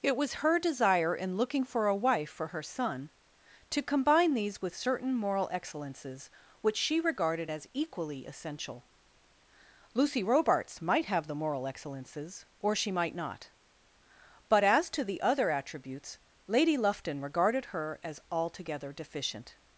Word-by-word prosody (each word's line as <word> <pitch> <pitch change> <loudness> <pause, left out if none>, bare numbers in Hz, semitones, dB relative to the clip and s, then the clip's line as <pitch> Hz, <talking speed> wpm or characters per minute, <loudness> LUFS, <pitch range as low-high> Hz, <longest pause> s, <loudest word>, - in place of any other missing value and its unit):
It 275 -2 +3
was 290 -3 0
her 315 +3 +4
desire 210 - +3
in 185 +1 -4
looking 260 +4 +1
for 240 -5 0
a 200 - +4
wife 220 -8 +2
for 160 - -6
her 160 -2 -7
son 155 - -4 0.6
to 290 - 0
combine 295 +4 +5
these 205 -5 -2
with 185 -2 -4
certain 260 +1 -1
moral 200 -5 0
excellences 140 -6 -8 0.3
which 215 0 +2
she 315 +1 +3
regarded 165 - 0
as 155 -1 -6
equally 170 - -5
essential. 150 +2 -9 1.1
Lucy 270 -2 +2
Robarts 260 +11 +3
might 320 - +2
have 170 -6 0
the 150 - -6
moral 145 -3 -3
excellences, 145 +4 -10 0.2
or 210 +1 +2
she 210 0 +1
might 175 -2 0
not; - - -7 1.0
but 210 -2 +6
as 290 - +6
to 290 -5 -2
the 195 -3 -5
other 260 +1 +3
attributes 140 -1 -6 0.3
Lady 285 - +5
Lufton 200 - -1
regarded 175 - +1
her 155 -3 -5
as 160 -4 -9
altogether 165 -4 -4
deficient. 150 -2 -6
190 Hz, 150 wpm, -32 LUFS, 155-255 Hz, 1.1 s, but